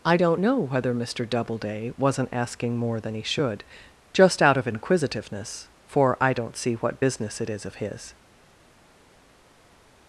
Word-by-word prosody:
I 170 0 +5
don't 170 -2 +4
know 235 +8 +3
whether 130 - 0
Mister 120 0 -4
Doubleday 115 -1 -4
wasn't 135 -2 +1
asking 120 0 -3
more 115 -1 -2
than 110 0 -7
he 110 - -7
should, 115 -6 -1 0.5
just 185 -2 +7
out 140 -2 +8
of 125 - -2
inquisitiveness, 130 +5 -3 0.2
for 135 -3 +3
I 130 -1 +4
don't 120 -2 -6
see 120 -2 -2
what 120 +3 -4
business 125 -6 -2
it 115 - -4
is 105 -3 -7
of - - -11
his. - - -9
125 Hz, 155 wpm, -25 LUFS, 115-140 Hz, 0.5 s, out